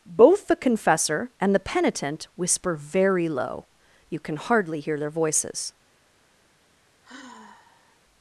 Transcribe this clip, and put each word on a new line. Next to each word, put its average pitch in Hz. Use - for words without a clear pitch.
Both 233
the 330
confessor 196
and 196
the 196
penitent 175
whisper 175
very 175
low: 123
you 156
can 156
hardly 165
hear 151
their 147
voices. -